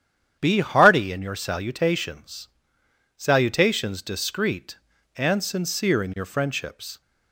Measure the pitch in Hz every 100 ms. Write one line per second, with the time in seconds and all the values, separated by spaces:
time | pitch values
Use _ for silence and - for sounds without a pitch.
0 | _ _ _ _ 147 208 - 131 190 170
1 | 95 92 98 98 - 87 104 - 170 170
2 | - 78 - - - _ _ _ _ _
3 | _ _ - 135 120 - 202 214 104 95
4 | - 95 - - 208 92 - - _ _
5 | _ - 143 202 190 185 175 - 208 127
6 | 95 92 95 - 139 - - - - -
7 | _ _ _